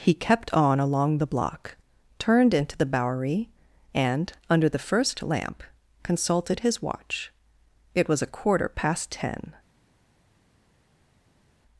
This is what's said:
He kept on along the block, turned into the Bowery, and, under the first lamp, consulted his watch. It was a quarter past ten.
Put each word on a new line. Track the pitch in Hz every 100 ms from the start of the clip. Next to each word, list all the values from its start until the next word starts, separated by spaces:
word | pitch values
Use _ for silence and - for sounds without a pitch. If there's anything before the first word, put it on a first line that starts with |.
He | -
kept | 160 - 226 -
on | 160 147 139
along | 139 139 143 151
the | 151
block, | 131 80 - - - _ _ _ _
turned | - 233 247
into | 165 147 -
the | 139
Bowery, | 139 123 127 131 175 233 _ _ _ -
and, | 135 131 131 180 - -
under | 165 156
the | 139
first | - 202 269 -
lamp, | - 143 - - - _ _ _
consulted | - 170 - 175 175 185
his | 240 226
watch. | - - - - - _ _ _ _ _ _
It | 180 170
was | 151
a | -
quarter | - 214 190 -
past | - 151 170 -
ten. | - - - - - _ _ _ _ _ _ _ _ _ _ _ _ _ _ _ _ _ _ _ _ _